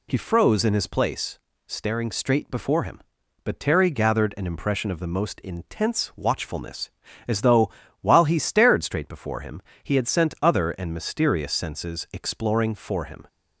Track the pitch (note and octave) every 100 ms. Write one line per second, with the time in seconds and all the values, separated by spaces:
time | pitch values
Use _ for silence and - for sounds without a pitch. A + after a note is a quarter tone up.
0 | - C3 - A3+ F3 G#2+ G#2+ G#2 - -
1 | G2+ - - - _ _ _ - G#2 A#2
2 | A#2 - - C3+ - B2 - D#3 G2+ -
3 | - _ _ _ - - - E3+ F#3 C3
4 | A2 A2 G#2+ - F2+ E2 - G2+ G#2 E2+
5 | E2+ F#2 G#2 - F#2 F2 - - A3 A#3
6 | - - G#2+ C3+ - E2+ A#1 - - _
7 | - - - G2+ B2 A#2+ A2 - - _
8 | F#2+ C#3+ D3+ E3 - - A#3+ C3 - E2
9 | D2 D#2+ D2 B1+ C#2 C#2+ _ - - C#3
10 | A#2+ - D#3+ - E3 B2 E2 - F2 E2
11 | - - D#3 E2+ C#2 - D#2+ D#2 F2 E2
12 | - - - - A2 A2 A2+ G#2 - F#2+
13 | D2+ - - _ _ _